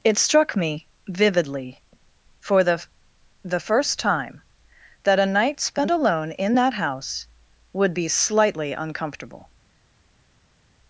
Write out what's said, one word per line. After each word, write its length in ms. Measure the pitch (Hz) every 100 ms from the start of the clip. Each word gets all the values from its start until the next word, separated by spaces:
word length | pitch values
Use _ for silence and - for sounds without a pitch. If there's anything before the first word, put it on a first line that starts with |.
It 140 | 220 208
struck 380 | - 302 302
me 320 | 202 165 151 _ _ -
vividly 720 | 175 208 180 143 139 127 - _ _ _ _ _ _
for 240 | - 196
the 200 | 175 170 - _ _ _ _ _
the 160 | 180 180
first 400 | - 220 285 -
time 420 | 214 160 127 139 _ _ _ _ - _
that 160 | - 190
a 80 | 196
night 340 | 196 240 294
spent 300 | - - 294
alone 440 | 339 254 160 156
in 240 | - 196
that 180 | 247 254
house 560 | 220 160 135 - - - _ _ _ _
would 220 | 190 196
be 160 | 170 165
slightly 640 | - - 214 214 160 147
uncomfortable. 760 | - 160 151 156 - 117 - - _ _ _ _ _ _ _ _ _ _ _ _ _